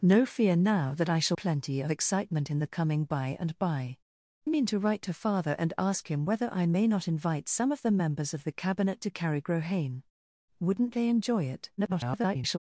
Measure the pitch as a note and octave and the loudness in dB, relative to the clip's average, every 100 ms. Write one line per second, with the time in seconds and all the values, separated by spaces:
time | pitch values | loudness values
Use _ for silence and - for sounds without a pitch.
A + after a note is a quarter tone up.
0 | F3+ G3+ C4 - G#3 E3+ G3 G3+ C3+ D3 | 8 6 4 2 2 4 4 2 0 0
1 | E3+ E3 - E3+ F3+ D3 C3+ C3+ C#3 D#3 | 2 2 2 -2 0 -2 -2 -4 -2 -2
2 | - G3 - D#3 C#3+ D3 D3+ - D#3+ D3+ | 0 -2 0 -2 0 -2 -2 -2 0 0
3 | D3+ D3 C3 - E3 - F#3 C#3+ B2+ B2+ | 0 -2 -2 -4 -6 -2 -2 -2 -4 -10
4 | _ _ _ _ D4+ D#4 A#3 G3+ G#3 G#3+ | _ _ _ _ -2 0 2 2 0 0
5 | - E3+ A3 G3 D#3 D3 E3 - F#3+ F#3+ | -4 -4 0 0 0 0 -2 0 -2 -2
6 | - D3 D3+ G#3+ A#3+ F#3 E3+ F3 A3+ G3+ | -2 -2 0 -2 -2 0 2 2 2 2
7 | E3+ D#3+ E3 D3+ - - B3+ D4 A#3 G3+ | 0 -2 0 -2 -4 -2 -2 0 2 2
8 | E3 D3 D3 D3+ D#3 - F#3 F#3+ G3 F#3+ | 2 0 -4 -4 -6 -4 -4 0 0 0
9 | G#3 - E3+ D3 D3 E3+ D#3+ F#3+ C#3 B2+ | -8 -4 -2 -2 0 -2 0 -2 -2 -6
10 | _ _ _ _ _ _ F3 F#3+ A#3+ A#3 | _ _ _ _ _ _ -2 2 0 2
11 | A#3 A#3 G#3 A3+ C3+ C3 - - G#3 F3+ | 2 2 2 0 0 -4 -10 -4 -2 0
12 | B2 - G3 G3 A#2+ - _ | -2 0 0 0 -2 -6 _